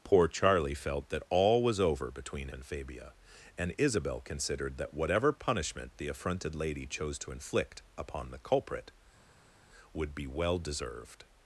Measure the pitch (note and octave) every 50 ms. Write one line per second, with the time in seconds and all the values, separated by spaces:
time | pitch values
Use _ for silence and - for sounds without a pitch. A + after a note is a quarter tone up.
0 | _ - G2+ F#2 E2+ E2 - - - F#2+ G2 F2 D2+ C#2 C#2+ - - C#2+ C#2 C#2+
1 | C#2+ - D#2 D2 - _ F2 F2+ F#2+ G#2 A#2 A#2+ A#2+ A#2+ G#2+ G2 F#2+ E2 D2 C#2
2 | - B1 B1+ - C2+ - - C#2 C2+ C2+ C2+ B1+ C2 - - C#2+ C2+ C2 - A#1+
3 | - - - _ - - - - - - _ - F2 F2 - - C#3+ D3 A2 F#2+
4 | C#2+ D2 B1 A#1+ - - - C#2+ - - C#2+ C#2 C#2 C#2 C2+ C#2 D2+ - - D2
5 | D#2+ D#2+ F2+ G#2+ B2+ D3 C#3+ _ - - B2 F#2+ D2+ - - C2 B1 - - -
6 | D2 D2 C#2 - - F2 F2+ F2+ - E2 D#2 D#2 D#2+ D#2+ D2+ C#2 C2+ C2+ - -
7 | D#2 D2 D2 - - - C2 B1 - - - A2 - - - - - - _ -
8 | D2+ - - D2+ C2 B1+ B1+ - _ - C3+ C#3 - - - - - - - -
9 | _ - - - - - - - - - _ - - - - - - - - E2
10 | D#2 C#2+ C#2+ C#2+ C#2+ C2+ C2 D#2 E2+ F2 F2+ F2+ E2 D#2+ D2 - C#2+ A#1+ A#1 A#1+
11 | A#1+ - - _ - _ _ _ _